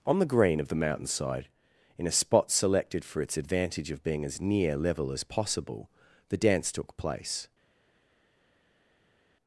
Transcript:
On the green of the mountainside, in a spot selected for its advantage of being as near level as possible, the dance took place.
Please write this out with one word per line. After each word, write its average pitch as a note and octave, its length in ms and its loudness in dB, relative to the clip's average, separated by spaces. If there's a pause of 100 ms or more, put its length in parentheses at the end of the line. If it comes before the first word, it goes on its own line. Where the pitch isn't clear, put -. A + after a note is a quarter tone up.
On D3+ 140 2
the G3 80 4
green G#2+ 340 4
of C#2+ 100 -2
the E2 60 -2
mountainside, C#2+ 720 -2 (480)
in E2+ 120 -4
a D#2+ 40 -2
spot - 380 4
selected F#2+ 560 2
for - 160 -4
its - 160 -4
advantage E2 540 -2
of C#2+ 100 -8
being D2+ 240 -2
as C#2+ 160 -8
near F#2 340 2
level D2+ 360 -2
as C2+ 120 -6
possible, - 680 -6 (380)
the G2+ 80 -2
dance F#2+ 340 2
took - 260 -8
place. - 520 -6 (2000)